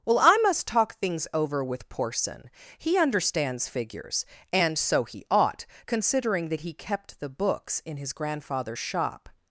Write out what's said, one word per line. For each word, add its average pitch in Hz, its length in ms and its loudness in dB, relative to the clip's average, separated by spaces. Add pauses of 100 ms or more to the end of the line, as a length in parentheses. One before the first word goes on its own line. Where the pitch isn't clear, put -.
Well, 233 140 4
I 320 240 8
must 403 240 2
talk 220 300 2
things 170 360 -4
over 147 320 0
with 127 240 -6
Porson. - 640 -6 (300)
He 339 180 2
understands 170 680 0
figures, - 580 -6 (260)
and 165 280 2
so 139 240 2
he 113 260 -10
ought, 175 380 2 (200)
considering 214 640 0
that 156 120 -2
he 165 120 -8
kept - 460 -8
the 143 100 -6
books - 560 -2
in 151 120 -8
his 143 160 -8
grandfather's 143 680 -4
shop." - 540 -4 (200)